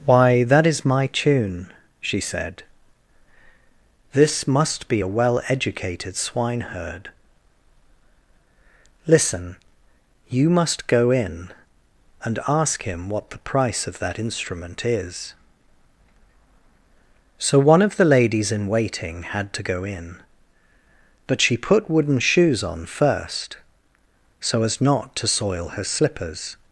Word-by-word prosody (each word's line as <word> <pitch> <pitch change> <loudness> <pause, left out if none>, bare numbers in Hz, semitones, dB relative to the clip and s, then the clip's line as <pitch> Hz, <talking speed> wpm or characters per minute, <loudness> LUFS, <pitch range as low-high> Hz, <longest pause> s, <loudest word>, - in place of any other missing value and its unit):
Why, 125 -2 +6
that 145 +6 +5
is 160 -4 +2
my 135 0 +2
tune," 115 - 0 0.3
she - - -3
said; - - -6 1.5
'this 150 +2 +3
must 155 +3 0
be 120 -4 0
a 95 -2 -2
well 120 +4 +1
educated 100 -7 -4
swineherd. 120 0 -5 2.0
Listen, 90 - +2 0.7
you 135 +6 +2
must 170 -3 +1
go 120 0 +4
in 90 -8 -2 0.7
and 115 -2 -4
ask 150 0 +1
him 90 +1 -8
what 105 -1 -6
the - - -14
price 125 -10 -1
of - - -10
that - - -5
instrument 95 -4 -7
is." 90 -7 -4 2.0
So 140 - +4
one 155 +6 +7
of 210 -2 +1
the 195 - +6
ladies 115 -7 +4
in 105 -2 -4
waiting 95 -6 -3
had 100 +2 -6
to - - -6
go 95 0 -4
in, 90 -3 -10 1.1
but - - 0
she 120 - +4
put 200 - +2
wooden 145 -5 +2
shoes 160 - +4
on 85 -1 -8
first, - - -2 0.8
so 115 - 0
as 110 -1 -1
not 135 0 0
to 115 - -3
soil 95 -7 -1
her - - -8
slippers. - - -3
120 Hz, 120 wpm, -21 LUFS, 95-140 Hz, 2.0 s, one